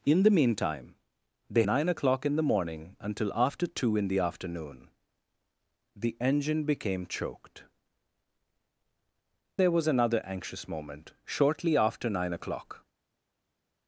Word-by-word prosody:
In 165 +6 +5
the 215 - +8
meantime 115 - +1 0.5
they 115 - +4
nine 130 - +1
o'clock 135 -5 +1
in 145 0 +1
the 160 - +2
morning 85 - -1
until 105 -1 -3
after 140 +8 +1
two 120 -9 0
in 100 -2 +1
the 95 0 +1
afternoon. 85 -6 -5 1.1
THE 115 0 -3
ENGINE 145 +4 +1
BECAME 100 -11 -1
CHOKED - - -8 1.9
"There 185 -1 +5
was 170 -2 +2
another 120 -6 +3
anxious 95 -1 -7
moment 75 -1 -9
shortly 155 +2 +2
after 115 +1 +1
nine 90 -3 -1
o'clock. 85 - -8
115 Hz, 120 wpm, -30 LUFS, 90-145 Hz, 1.9 s, the